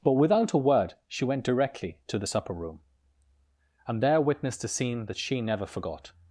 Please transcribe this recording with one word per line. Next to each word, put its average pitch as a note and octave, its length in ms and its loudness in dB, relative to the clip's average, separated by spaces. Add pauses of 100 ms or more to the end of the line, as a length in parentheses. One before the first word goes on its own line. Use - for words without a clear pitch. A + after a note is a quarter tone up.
But C#3 100 6
without G3 400 4
a E3 40 2
word C3 380 4 (120)
she - 180 -4
went C3 180 -2
directly B2+ 640 -2
to - 100 -4
the G2+ 100 -4
supper - 280 -4
room; E2 280 -10 (1040)
and A2+ 140 -2
there D3+ 200 4
witnessed C#3 420 -2
a A#2 40 -6
scene A#2+ 400 -4
that F#2+ 120 -8
she - 240 -2
never A2 260 -2
forgot. - 460 -8 (180)